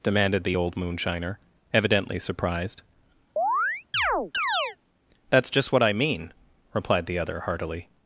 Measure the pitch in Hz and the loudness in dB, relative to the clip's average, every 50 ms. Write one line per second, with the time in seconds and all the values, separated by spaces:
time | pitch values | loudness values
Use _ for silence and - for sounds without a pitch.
0 | - 104 101 104 101 95 98 98 87 95 90 90 87 87 - 92 90 87 87 85 | 0 2 4 4 4 4 2 2 0 0 0 2 0 0 -2 -2 -4 -4 -4 -4
1 | - 90 87 87 87 90 95 - _ _ _ _ _ _ - 113 101 104 107 98 | -2 -4 -4 -2 -4 -6 -8 -10 _ _ _ _ _ _ 2 4 4 6 2 2
2 | 87 - 98 90 - - 90 - - 90 85 85 87 - - - _ _ _ _ | 2 0 -6 -4 -4 -6 -4 -2 -2 -2 0 -2 -4 -6 -8 -12 _ _ _ _
3 | _ _ _ _ _ _ _ 622 719 831 1017 1077 1077 - - 1077 - _ - 1077 | _ _ _ _ _ _ _ -2 0 0 0 0 0 -2 -4 -8 -10 _ -2 -2
4 | 932 679 494 320 - - - 1077 1077 1017 831 719 571 480 415 _ _ _ _ _ | 0 0 0 -2 -4 -4 -4 -2 0 0 0 0 -2 -4 -8 _ _ _ _ _
5 | _ _ _ _ _ - - 131 127 - - 139 135 - - 127 120 107 101 107 | _ _ _ _ _ 4 4 4 4 4 0 0 2 2 2 4 4 4 2 0
6 | 139 156 120 80 76 - - _ - _ _ _ _ _ - 104 - - 104 90 | 0 -2 -2 -6 -8 -14 -16 _ -20 _ _ _ _ _ -6 -6 0 2 2 2
7 | 85 90 90 87 82 82 82 82 - - 85 85 - 80 80 82 - _ _ _ | 2 -2 -2 -2 -2 -4 -6 -6 -4 -4 -4 -4 -4 -6 -6 -8 -8 _ _ _
8 | _ | _